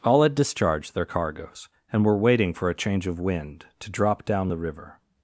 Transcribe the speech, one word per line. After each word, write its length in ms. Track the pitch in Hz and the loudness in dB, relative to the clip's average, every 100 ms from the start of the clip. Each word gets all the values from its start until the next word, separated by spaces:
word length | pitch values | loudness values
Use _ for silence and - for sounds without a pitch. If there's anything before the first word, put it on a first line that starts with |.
All 200 | - 139 | 4 4
had 100 | 151 | 4
discharged 600 | 139 139 - 90 78 - | 2 -2 2 0 0 -4
their 100 | 95 | -6
cargoes, 640 | 85 87 80 76 82 - - _ _ | -4 -2 -4 -6 -14 -18 -20 _ _
and 100 | 110 | 2
were 140 | 107 104 | 4 4
waiting 380 | 113 120 92 | 4 4 2
for 160 | 82 92 | 0 -4
a 40 | |
change 300 | 85 107 98 | -2 -2 -2
of 140 | 90 85 | -2 -4
wind 480 | 92 87 73 73 - _ | -2 -4 -6 -16 -20 _
to 100 | - | -12
drop 340 | - 104 101 | 0 0 0
down 240 | - 101 95 | -2 -2 -2
the 100 | 82 | -4
river. 400 | 82 73 - - _ _ | -6 -8 -20 -20 _ _